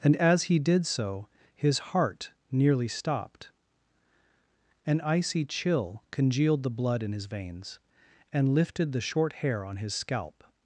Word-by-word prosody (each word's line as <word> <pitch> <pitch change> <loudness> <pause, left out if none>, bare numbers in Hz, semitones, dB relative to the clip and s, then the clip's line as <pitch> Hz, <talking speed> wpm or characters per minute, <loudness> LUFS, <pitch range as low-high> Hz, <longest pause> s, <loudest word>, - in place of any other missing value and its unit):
And 145 0 +7
as 170 0 +6
he 170 0 +3
did 170 +3 +3
so, 100 -6 -3 0.3
his 145 -2 +2
heart - - -1 0.2
nearly 130 -2 +4
stopped. 110 - -5 1.4
An 150 0 +2
icy 160 +1 0
chill 135 - -2
congealed 140 +2 +2
the 130 - -2
blood 120 0 -1
in 105 -1 -4
his 100 -1 -7
veins 95 -3 -10 0.5
and 135 -2 +3
lifted 165 -1 +1
the 125 - -1
short 160 +6 0
hair 125 -9 -2
on 100 0 -9
his 105 0 -6
scalp. - - -5
135 Hz, 145 wpm, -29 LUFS, 110-155 Hz, 1.4 s, And